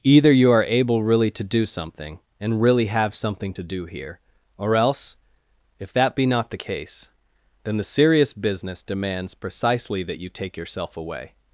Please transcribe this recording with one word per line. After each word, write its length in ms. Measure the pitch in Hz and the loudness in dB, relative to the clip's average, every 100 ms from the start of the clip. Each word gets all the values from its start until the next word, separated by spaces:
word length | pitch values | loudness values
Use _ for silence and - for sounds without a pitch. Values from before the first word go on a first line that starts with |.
Either 280 | 135 147 147 | 8 8 8
you 200 | 135 123 | 6 6
are 120 | 113 | 6
able 400 | 98 117 123 117 | 4 0 2 0
really 260 | 110 113 110 | 2 2 2
to 140 | - | -2
do 220 | 98 117 | -2 -2
something, 540 | 110 - 82 - 76 78 _ _ | -2 -6 -10 -10 -14 -14 _ _
and 220 | 104 110 | -4 2
really 260 | 120 123 110 | 2 2 0
have 260 | 110 107 | -2 -2
something 400 | - 107 98 98 | -4 -6 -6 -8
to 100 | 95 | -8
do 240 | 85 92 85 | -8 -8 -8
here; 340 | - 69 - _ _ _ - | -12 -14 -16 _ _ _ -8
or 200 | 104 113 | 0 2
else, 400 | 120 143 - - _ _ _ _ _ _ | 2 0 -10 -18 _ _ _ _ _ _
if 140 | 98 | -4
that 240 | 127 127 - | 0 0 2
be 100 | 131 | 0
not 260 | 120 113 | 0 -2
the 60 | |
case, 560 | 98 - 87 - - - _ _ _ _ _ | -10 -8 -8 -8 -14 -18 _ _ _ _ _
then 140 | 110 107 | -6 -4
the 60 | |
serious 500 | 101 - 156 160 139 | -2 2 4 4 2
business 500 | 104 104 95 92 90 | -2 -4 -4 -8 -12
demands 500 | - 98 98 92 92 | -8 -4 -4 -4 -8
precisely 680 | - 95 - 120 120 - 101 | -10 -12 -4 -2 -2 -4 -6
that 160 | 87 80 | -6 -8
you 100 | 90 | -10
take 280 | - 95 - | -10 -10 -8
yourself 400 | 85 - 87 - | -10 -8 -10 -10
away. 380 | 80 71 65 _ _ | -10 -10 -12 _ _